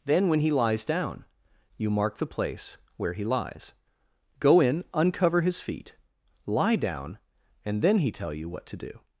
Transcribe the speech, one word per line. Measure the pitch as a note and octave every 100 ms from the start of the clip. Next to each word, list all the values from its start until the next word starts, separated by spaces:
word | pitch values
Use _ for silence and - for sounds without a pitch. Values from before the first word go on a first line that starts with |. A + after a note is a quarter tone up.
Then | C#3 D#3 G3
when | D#3
he | D3+
lies | C#3+ A#2 A2
down, | - E3 C#3 - - _ _ _ _ -
you | G#2+
mark | G#2 G#2 -
the | D3+
place | - E2 C2+ - - _ -
where | F#2
he | F2+
lies. | G#2 B2+ D#2+ - - _ _ _ _ _ _ _
Go | C#3 F3
in, | B2+ D#3 -
uncover | D#3+ F3+ - E3+ E3+
his | E3+ F3
feet, | - F2 - - _ _ _ _
lie | - G#2+ F#3+
down, | A3 G#2+ D2 C#2+ G#2+ _ _ _ _
and | G#2+ G#2
then | D#3+ A3
he | C#3
tell | F#2 F2
you | D#2 E2
what | F2 -
to | -
do." | - - _ _